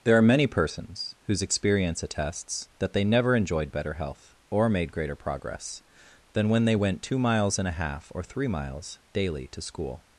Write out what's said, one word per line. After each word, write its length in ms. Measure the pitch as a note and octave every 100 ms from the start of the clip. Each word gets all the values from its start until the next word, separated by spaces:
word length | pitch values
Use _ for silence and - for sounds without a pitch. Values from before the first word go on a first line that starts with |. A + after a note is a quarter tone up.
There 140 | A#2+ A2+
are 100 | A2+
many 200 | C3+ C#3
persons, 640 | - D#2 - - F#2 - - -
whose 160 | F#2+
experience 580 | F#2+ - G2+ G2+ F2+ E2+
attests, 680 | - - D2+ - - - - _
that 140 | F#2
they 100 | G#2
never 320 | G2+ A#2 B2
enjoyed 360 | B2 F2+ D#2+ D2+
better 220 | D2+ D2+
health, 420 | D2+ C#2+ - - _ _
or 180 | G2+ A2+
made 240 | G2 E2
greater 240 | - D2+
progress, 680 | C#2+ - C2+ - - - - _ - - - _
than 160 | A2 G#2+
when 160 | A2+
they 100 | A2+
went 280 | A2 G2+ F#2
two 180 | - C3+
miles 400 | B2 A2 G2+ G2
and 80 | F#2
a 120 | D#2+
half 300 | D#2 C#2+ -
or 80 | -
three 240 | F#2+ B2+ C3+
miles, 520 | E2 C#2 C#2 - - _
daily, 360 | G2+ F#2+ D2 C2
to 140 | -
school. 440 | - - C#2+ B1+ _